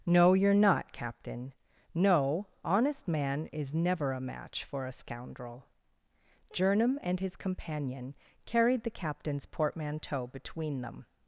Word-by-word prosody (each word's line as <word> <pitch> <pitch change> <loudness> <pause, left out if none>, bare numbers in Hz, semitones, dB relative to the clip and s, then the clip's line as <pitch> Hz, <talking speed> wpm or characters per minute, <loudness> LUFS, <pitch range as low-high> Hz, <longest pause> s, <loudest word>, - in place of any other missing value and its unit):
"No, 175 +1 +8
you're 200 +1 +5
not, 200 -1 +5
captain. 120 +2 -8 0.4
No 170 0 +3 0.2
honest 245 - +2
man 150 -2 -1
is 150 -1 -5
never 165 -4 +1
a 130 -1 -4
match 130 0 -6
for 135 -2 -5
a 130 - -6
scoundrel." 120 0 -10 0.9
Jernam 210 +8 +3
and 180 +1 -1
his 190 -1 -3
companion 145 -8 -5 0.3
carried 235 +1 +3
the 230 - -3
captain's 150 -5 -4
portmanteau 150 -4 -3
between 140 +2 -6
them. 120 - -9
155 Hz, 130 wpm, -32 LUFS, 135-190 Hz, 0.9 s, No